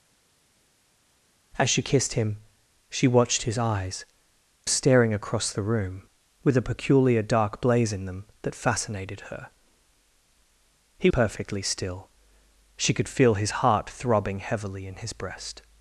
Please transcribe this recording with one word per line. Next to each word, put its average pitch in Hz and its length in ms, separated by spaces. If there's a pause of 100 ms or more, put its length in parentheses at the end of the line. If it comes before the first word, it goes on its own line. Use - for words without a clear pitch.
(1600)
As 131 100
she - 140
kissed - 320
him, 110 260 (500)
she - 200
watched 120 340
his 113 160
eyes; 104 460 (640)
staring 120 480
across - 380
the 107 100
room, 98 460 (340)
with 131 140
a 120 120
peculiar 127 540
dark 107 380
blaze 120 320
in 95 140
them 92 180 (180)
that 135 140
fascinated 101 640 (100)
her. - 200 (1500)
He 185 120
perfectly 107 560
still. - 480 (680)
She - 160
could - 160
feel 120 260
his 101 280
heart 110 260
throbbing 101 520
heavily 98 440
in 95 120
his - 160
breast. - 500 (180)